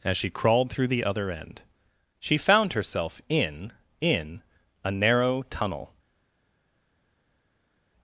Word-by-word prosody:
As 95 Hz, -1 st, 0 dB
she 95 Hz, -, -1 dB
crawled 115 Hz, +7 st, +2 dB
through 130 Hz, -2 st, -1 dB
the 125 Hz, -2 st, 0 dB
other 100 Hz, -1 st, -2 dB
end, 80 Hz, -3 st, -11 dB, 0.6 s
she 150 Hz, -, +1 dB
found 200 Hz, +5 st, +5 dB
herself 95 Hz, -6 st, -4 dB
in 80 Hz, +9 st, -1 dB, 0.3 s
in 80 Hz, +2 st, -1 dB, 0.4 s
a 95 Hz, -, -2 dB
narrow 120 Hz, +6 st, +2 dB
tunnel. 130 Hz, -, -6 dB
110 Hz, 110 wpm, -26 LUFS, 95-125 Hz, 0.6 s, found